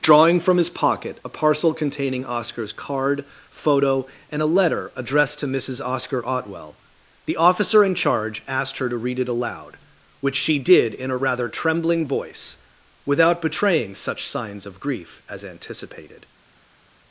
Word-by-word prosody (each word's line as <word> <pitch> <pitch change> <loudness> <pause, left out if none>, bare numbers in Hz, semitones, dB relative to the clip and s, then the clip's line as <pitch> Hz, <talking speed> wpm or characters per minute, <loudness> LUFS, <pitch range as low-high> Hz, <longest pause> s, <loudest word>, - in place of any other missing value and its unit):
Drawing 160 +3 +7
from 180 +1 +2
his 175 0 +3
pocket - - -2
a - - -10
parcel 155 +1 +2
containing 140 -4 -3
Oscar's 120 -3 -4
card, 140 +1 -3 0.3
photo, 140 -3 +1 0.2
and 150 0 -3
a 155 - +1
letter 175 +2 +1
addressed 145 +3 +1
to 145 - -1
Missus 130 -1 0
Oscar 125 -1 -2
Otwell, 105 - -6 0.5
the - - -2
officer 185 +5 +5
in 195 -2 +1
charge 110 -11 0
asked 135 0 -1
her 130 -2 -2
to 120 - -4
read 125 +2 -5
it 125 -1 -2
aloud, 120 0 -5 0.4
which 140 0 -2
she 145 +2 +5
did 135 - +4
in 130 +1 -6
a 130 - -1
rather 125 -2 -1
trembling 165 +5 -1
voice, 135 - -3 0.5
without 165 +4 +3
betraying 160 - +1
such 95 - +1
signs 100 -2 0
of 95 -2 -15
grief 115 - -7
as - - -9
anticipated. - - -8
135 Hz, 155 wpm, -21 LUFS, 125-160 Hz, 0.5 s, Drawing